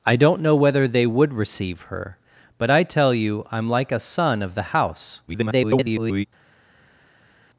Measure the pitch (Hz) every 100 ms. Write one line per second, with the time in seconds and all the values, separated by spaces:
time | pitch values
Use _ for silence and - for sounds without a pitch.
0 | - 120 147 185 156 151 143 139 135 120
1 | 120 117 151 120 104 - 95 85 - 92
2 | 95 - _ _ _ _ 117 147 175 156
3 | 139 120 107 104 - 113 113 120 135 113
4 | - - 165 110 98 92 92 160 104 -
5 | - - - 107 113 127 110 127 120 110
6 | 113 98 101 _ _ _ _ _ _ _
7 | _ _ _ _ _